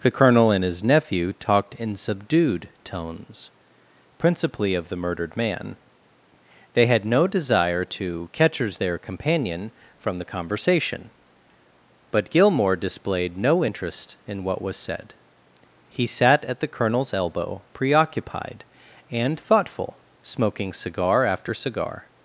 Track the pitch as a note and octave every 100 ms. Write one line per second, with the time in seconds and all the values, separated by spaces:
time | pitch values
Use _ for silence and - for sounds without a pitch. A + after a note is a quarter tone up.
0 | B2+ - C3 A#2+ A2+ G2 F#2 F2 G#2+ D3+
1 | - F2+ F2 - - G2+ - - A2+ G2+
2 | - G2 G#2+ D#3+ D#3 F2 - _ - F2+
3 | E2 E2 - A2 - _ _ _ _ _
4 | _ _ E3+ E3+ D3+ - G2+ F2+ E2+ F2+
5 | F2 E2+ E2+ G#2+ A2+ F2 G#2 F#2+ _ _
6 | _ _ _ _ _ - _ - A#2+ A#2
7 | G#2 B2+ F#3 F#3+ C3 G#2 F2 F2 F2+ -
8 | F#2 E2+ E2+ - D#3+ - A#2 - F#2 F2
9 | - F#2+ D3+ E3+ G#2+ E2+ G#2+ _ - _
10 | A2 F2+ F2 F#2 E2+ G#2 - F3+ - -
11 | - _ _ _ _ _ _ _ _ _
12 | _ G#2+ F#2+ D#3+ G3+ D3+ G2 F#2 F#2+ -
13 | G2+ F#2 F2+ F2+ A#2+ F3 B2+ G2 F2 -
14 | - - - G2 F#2 - F#2+ F#2 - E2+
15 | - - _ _ _ _ _ _ _ -
16 | A#2+ - B2+ D3 C3 B2+ D3 - A2+ A#2
17 | C#3 G2 F2 F2 E2+ F#2+ _ - C3 D3
18 | D#3+ - - - - - - _ - -
19 | _ A#2 B2+ D#3 - A3 E3+ - - -
20 | _ _ - - A2 - G2 - F#2 F2
21 | F2+ A2 A#2+ F#2 - A2 C3+ G#2+ D#2+ -
22 | - _